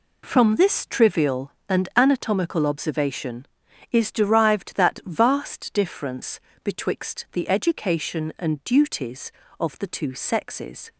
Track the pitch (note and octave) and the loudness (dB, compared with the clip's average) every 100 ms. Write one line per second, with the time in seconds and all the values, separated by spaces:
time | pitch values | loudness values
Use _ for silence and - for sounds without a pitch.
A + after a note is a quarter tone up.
0 | _ _ - B3+ A3 A3 G4 - - - | _ _ 0 4 4 4 2 2 -4 4
1 | A3 E3+ C#3+ B2+ C#3 _ - F#3 F#3 - | 4 4 0 0 -6 _ -2 0 2 2
2 | C4+ C4+ - G3 F3 E3+ D3+ D3 - C#3+ | 4 2 0 -2 0 0 0 0 -4 -2
3 | C#3+ - B2+ A#2+ C3 _ _ _ - A#3 | -2 -2 -8 -10 -14 _ _ _ -2 0
4 | G#3+ - G3+ A3 A3 G#3+ - - F3+ - | 0 0 2 4 4 0 -2 2 2 2
5 | - D#3 A#3 C#4 - - - G#3 F#3+ - | -10 2 2 2 -4 -10 -4 -2 -2 -4
6 | C3+ B2+ - - _ _ - - - - | -6 -6 -6 -8 _ _ -6 -4 -4 -4
7 | - - - F3 - G3+ - - G3 E3 | -6 -8 -6 -6 -2 0 0 -2 -2 -2
8 | - E3 D#3 - E3 D3+ - C4 D4 - | -2 -4 -6 -2 -2 -2 2 2 2 -2
9 | A#2+ B2+ - _ _ _ D#3 - G3 - | -6 -8 -12 _ _ _ -4 -4 -8 -4
10 | C3+ C3 - A3+ - - A#2+ B2 - | -6 -4 -2 -2 -2 -8 -8 -12 -14